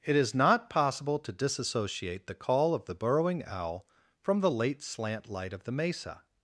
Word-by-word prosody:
It 150 -3 +2
is 135 -7 +4
not 225 - +6
possible 145 -1 +1
to 150 - -9
disassociate 110 -9 -2
the - - -8
call 145 +6 +2
of - - -2
the 90 - -8
burrowing 155 - +1
owl 90 -1 -7 0.3
from 195 +1 +2
the 190 -2 +5
late 135 0 0
slant 110 -3 -5
light 95 -2 -7
of 100 -1 -11
the 120 - -7
mesa. 160 +5 -3
130 Hz, 185 wpm, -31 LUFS, 105-150 Hz, 0.3 s, not